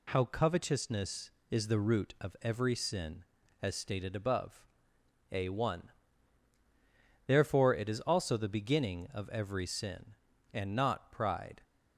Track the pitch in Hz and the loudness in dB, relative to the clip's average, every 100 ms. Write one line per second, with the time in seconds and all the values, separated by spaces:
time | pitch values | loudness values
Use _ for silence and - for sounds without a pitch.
0 | - 139 123 - 160 170 - 139 - 107 | 2 2 2 2 2 2 0 -2 0 -2
1 | 95 - - _ _ 117 107 110 104 113 | -2 -6 -12 _ _ -2 2 2 4 2
2 | 90 - 98 - 117 110 127 120 - 101 | 2 -8 -10 -4 -4 0 0 0 -2 -4
3 | 80 85 - _ _ _ 101 - - 98 | -6 -8 -16 _ _ _ -4 -4 -4 -4
4 | 92 98 113 117 - - - _ _ _ | -4 -2 0 0 -2 -14 -20 _ _ _
5 | _ _ _ 95 92 101 117 87 - _ | _ _ _ -4 -2 -2 -2 -4 -10 _
6 | _ _ _ _ _ _ _ _ _ _ | _ _ _ _ _ _ _ _ _ _
7 | _ _ - 139 147 139 131 - 107 110 | _ _ 4 4 6 6 6 4 -2 -2
8 | - 180 - 113 107 107 101 151 113 87 | 2 2 2 0 0 -4 0 0 0 -4
9 | 85 107 98 110 98 98 90 - 104 90 | -8 -10 -6 -6 -2 -2 -4 -4 -6 -8
10 | - - _ _ _ 113 98 110 135 104 | -14 -20 _ _ _ -6 -2 0 0 0
11 | - - 107 85 - - _ _ _ | -8 -2 0 0 -6 -14 _ _ _